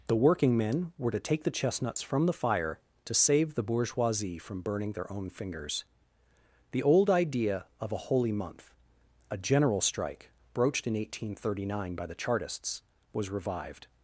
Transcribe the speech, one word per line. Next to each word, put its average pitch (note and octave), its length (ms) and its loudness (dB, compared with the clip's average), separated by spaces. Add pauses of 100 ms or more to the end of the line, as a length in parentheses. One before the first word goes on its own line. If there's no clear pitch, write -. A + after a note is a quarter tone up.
The A#2 80 4
working B2+ 420 6
men C3 400 0
were B2+ 140 -2
to G#2 80 -2
take D#3 240 -2
the D3+ 140 -2
chestnuts - 440 -2
from C#3+ 240 0
the F3 80 2
fire F2+ 480 -2 (240)
to A2 100 -6
save D3+ 400 4
the A#2+ 80 0
bourgeoisie A2+ 760 0
from F#2 240 -8
burning G#2 320 -2
their - 180 -6
own F#2+ 180 -6
fingers. D#2 540 -8 (880)
The C3 100 0
old F3+ 280 6
idea B2+ 560 0 (140)
of G#2+ 120 -6
a G2+ 160 -6
"holy B2 240 2
month," G2 420 -6 (560)
a A2 60 -4
general A#2 460 2
strike, - 500 -4 (220)
broached B2+ 340 0
in A2 80 0
eighteen G#2+ 400 -6
thirty G2+ 360 -4
nine F#2+ 240 -4
by F2 100 -6
the E2 80 -10
Chartists, - 680 -4 (300)
was G#2 160 -2
revived. F2+ 600 -6 (160)